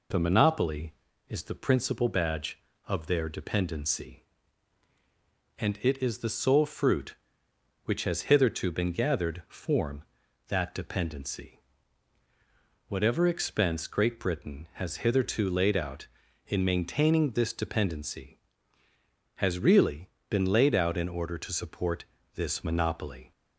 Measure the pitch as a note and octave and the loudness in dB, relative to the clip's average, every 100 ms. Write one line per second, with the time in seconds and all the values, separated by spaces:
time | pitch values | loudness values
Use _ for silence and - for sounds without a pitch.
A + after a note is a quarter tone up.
0 | _ F#2 E2+ G2+ D3+ D#3 E2+ D2+ D#2+ _ | _ 0 4 6 6 4 -4 -2 -8 _
1 | _ _ _ G2+ - - - C3 - A#2 | _ _ _ -12 -8 -6 2 2 2 0
2 | A#2+ F#2 E2 D#2 - - _ _ - F#2+ | 0 2 0 -2 -6 -12 _ _ -4 -4
3 | D#2 F2 D#2+ E2 - G#2 F2+ D#2 D2 - | 0 -2 -2 -6 -2 -2 0 -4 -4 -6
4 | C2 B1 _ _ _ _ _ _ _ _ | -8 -16 _ _ _ _ _ _ _ _
5 | _ _ _ _ _ - G#2+ G2+ B2+ C3 | _ _ _ _ _ -4 -4 0 0 0
6 | B2+ A2 A2+ - - C#3 D3 - C#3 D#2+ | -2 -2 -6 -2 4 4 2 0 2 2
7 | C2+ - _ _ _ _ _ _ - G2+ | -2 -18 _ _ _ _ _ _ -4 -2
8 | G2 E2+ - C#3+ B2+ - F#2 E2 F2+ E2+ | -2 -4 4 6 6 2 -2 0 -2 0
9 | C3+ C3 E2+ E2 - - - C#3 D2 C#2+ | 0 0 -2 -4 -14 -12 -2 -2 -2 -6
10 | - _ _ _ _ F#2+ F2 - E2+ F#2+ | -14 _ _ _ _ -2 -2 -6 -4 -2
11 | E2+ D2 C2+ - C#2 _ _ _ _ _ | -2 -4 -10 -12 -14 _ _ _ _ _
12 | _ _ _ _ _ _ _ _ _ G2 | _ _ _ _ _ _ _ _ _ 0
13 | G#2+ C3+ F3 F3 - - F2+ D#2+ - - | 0 2 0 0 -4 0 0 0 -4 0
14 | A2+ A#2+ F#2+ E2 D#2 C#2+ D#2+ - F2+ - | 0 0 -4 -4 -6 -10 -14 -6 -6 -2
15 | A#2 B2+ - - G2 F2+ G2 F#2+ C#2+ C#2 | 0 2 0 0 0 2 2 2 -2 -8
16 | - _ _ _ _ G2 F#2 F#2 E2+ - | -16 _ _ _ _ 0 2 0 0 0
17 | D#3 D#3+ D3+ A#2+ A2+ - G#2+ A2+ G2 D#2+ | 2 4 2 0 -2 -2 -2 0 0 -2
18 | D2+ - C#2 - _ _ _ _ _ _ | -8 -12 -14 -20 _ _ _ _ _ _
19 | _ _ _ - F#2+ F2 A#2 G#3 F#2+ D2 | _ _ _ -2 -2 2 4 6 4 -2
20 | F2 _ _ G#2 F#2+ G#2+ C#3+ G#2 E2+ E2+ | -14 _ _ 0 4 4 4 4 2 0
21 | F2 F2 E2 E2+ - F2 E2+ - F2+ E2+ | -2 -2 -4 -6 -6 -8 -8 -4 -2 -2
22 | - _ _ - E2+ - E2+ E2 E2 D#2+ | -6 _ _ -6 -4 -2 -2 0 0 -2
23 | D2 B1+ - _ _ | -8 -10 -18 _ _